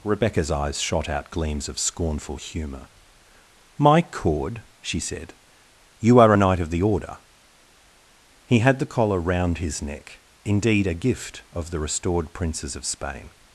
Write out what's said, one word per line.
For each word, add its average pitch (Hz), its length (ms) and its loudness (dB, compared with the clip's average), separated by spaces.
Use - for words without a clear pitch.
Rebecca's 101 460 0
eyes 71 300 -2
shot 80 280 -2
out 73 220 -6
gleams 76 400 -6
of 71 80 -10
scornful 76 600 -4
humour. 69 540 -10
"My 147 240 6
cord," 85 640 -2
she - 180 -6
said, 82 360 -10
"you 120 200 8
are 110 140 10
a 101 60 8
knight 92 240 4
of 80 100 -4
the 85 120 -2
Order." 101 380 -2
He 120 140 4
had 131 200 2
the - 60 -2
collar 104 340 0
round 87 380 0
his 80 240 -6
neck, 73 380 -12
indeed 101 420 2
a 90 80 0
gift - 580 -4
of 82 180 -8
the 85 100 -6
restored 85 540 -4
princes 78 420 -6
of 71 100 -12
Spain. 65 460 -10